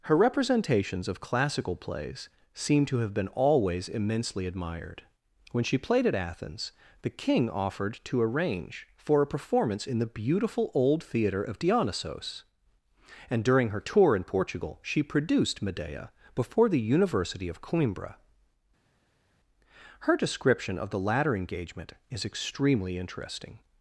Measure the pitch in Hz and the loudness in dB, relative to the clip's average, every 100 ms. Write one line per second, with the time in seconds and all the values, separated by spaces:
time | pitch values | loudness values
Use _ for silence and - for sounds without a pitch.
0 | - 156 240 285 254 240 202 110 98 92 | 4 6 6 4 2 2 4 2 2 -4
1 | 90 92 - 123 143 - 123 87 - 76 | -4 -8 -2 0 0 -2 -4 -6 -6 -6
2 | 73 131 - _ _ - - 147 143 127 | -8 -10 -16 _ _ -10 2 2 4 0
3 | 110 104 95 - 135 147 95 87 98 117 | 0 -2 -4 0 4 4 2 -2 -4 -2
4 | 104 113 117 98 92 92 85 85 - - | 0 0 -2 -4 -4 -4 -6 -8 -10 -16
5 | - _ _ _ - 120 120 135 - 240 | -20 _ _ _ -6 -4 0 -2 0 2
6 | 240 110 87 - 101 - - _ - _ | 2 -2 -4 -8 -12 -10 -14 _ -20 _
7 | 120 - - 277 117 98 98 - 101 - | -8 -4 0 2 2 0 -4 -2 -6 -6
8 | - 127 113 131 175 92 - - - _ | -4 0 0 0 -2 -4 -6 -16 -18 _
9 | - 147 143 151 - 247 165 202 - 117 | 2 4 4 -2 0 0 2 -2 -2 -2
10 | 113 - 107 180 233 - 226 147 127 160 | -2 -2 0 0 0 -2 0 2 4 2
11 | - 120 104 95 104 104 170 233 127 - | 0 0 0 0 -4 -2 0 2 0 -4
12 | 85 - - - _ _ _ _ _ _ | -8 -8 -10 -14 _ _ _ _ _ _
13 | - - - 117 110 131 117 101 - 214 | -20 -20 -4 0 4 4 2 -2 2 6
14 | 180 101 90 95 - 90 - - - - | 6 6 2 0 0 -4 -8 -10 -4 -2
15 | 143 147 160 277 - - 101 92 80 67 | 0 -2 0 0 0 -2 -6 -6 -8 -10
16 | - _ - - 123 - 233 156 107 147 | -12 _ -8 -4 -2 2 4 4 2 2
17 | 196 113 87 95 90 80 - 170 131 92 | 4 0 -2 -6 -8 -8 -4 0 0 -2
18 | 90 - _ _ _ _ _ _ _ _ | -10 -16 _ _ _ _ _ _ _ _
19 | _ _ _ _ _ _ _ - - - | _ _ _ _ _ _ _ -20 -20 -4
20 | - 330 - - 135 117 - 92 101 101 | 0 2 0 2 2 2 0 -6 -4 -2
21 | 95 120 151 104 90 87 87 - 80 - | 0 0 0 -2 -4 -8 -8 -12 -16 -20
22 | _ 104 104 - - - 139 123 92 90 | _ -8 -8 -8 -10 0 2 2 0 -4
23 | 92 - - - - 107 _ _ | -6 -10 -12 -12 -14 -18 _ _